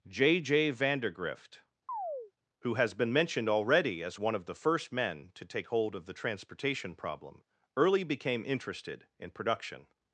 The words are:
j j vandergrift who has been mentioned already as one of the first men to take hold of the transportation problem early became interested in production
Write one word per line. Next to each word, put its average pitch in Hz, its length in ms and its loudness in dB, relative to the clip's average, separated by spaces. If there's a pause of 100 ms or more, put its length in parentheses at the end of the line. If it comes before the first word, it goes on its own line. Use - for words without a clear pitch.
j 139 340 4
j 147 300 4
vandergrift 113 880 -2 (1000)
who 120 160 -2
has 113 180 2
been 113 180 0
mentioned 131 380 2
already 107 560 4
as 90 160 -8
one 110 160 0
of 92 120 -4
the 87 100 -8
first 156 360 -2
men 92 440 -4
to - 100 -14
take 98 220 -6
hold 110 260 0
of 87 120 -10
the 92 80 -12
transportation 107 840 -6
problem 76 480 -10 (320)
early 190 260 6
became 131 420 -2
interested 104 600 -6 (140)
in 87 100 -10
production 95 560 -4 (280)